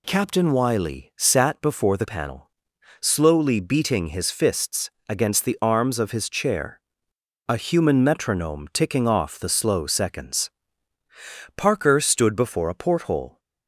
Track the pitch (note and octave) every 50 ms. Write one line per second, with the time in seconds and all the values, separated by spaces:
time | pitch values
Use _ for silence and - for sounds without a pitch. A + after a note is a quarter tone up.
0 | _ - - G3 G3+ - - F#3 F3+ D#3+ C3+ B2+ B2 A#2+ A#2 G#2 F2 D#2 C2+ C2+
1 | C2 _ _ - - - - C3 B2 D3 - _ - D3+ - - - G2+ G2 F#2+
2 | A2 - G#2 E2+ D2 C#2 C2 C2+ - _ _ _ _ _ _ _ _ - - _
3 | - - - - D3+ D#3+ E3 D#3+ D3+ C#3 A#2+ G#2 F2+ F2 C3+ D3+ D3+ - C3 G2+
4 | E2 D#2 D2+ F#2 F2 - - - E3 B2 - - - - - - - - _ _
5 | _ - A2 F#2+ A#2 G#2+ G2+ - - C3 A2+ - A2+ A2+ A2 A2+ A#2+ C3 B2 A#2
6 | A2 G2+ - A2+ - - - - - C#3 G#2 D#2+ D2 - - _ _ _ _ _
7 | _ _ _ _ _ _ _ _ _ - A#2+ A2+ - - E3 E3+ E3 D3+ C#3 C3
8 | B2+ C#3+ D#3+ - - - G#2 F2+ E2+ D#2+ D2+ D2 D2 - _ C3 D#3+ - - C3+
9 | A#2+ A#2 A2 F#2+ D#2 D2 - - - F2+ - - - A2 G2+ F2 D2+ C#2+ - -
10 | G2+ F2 - - C2+ B1+ - - - - _ _ _ _ _ _ _ _ _ _
11 | _ _ _ - - - - - - - _ - - G3+ G#3+ - - D3 C#3 D3
12 | - - - - A#2+ A2 G#2+ F#2+ B2 - - F2+ E2 E2 F2+ _ - F3+ F3 E3
13 | - - F2+ C#2+ B1+ B1+ _ _ _ _ _ _ _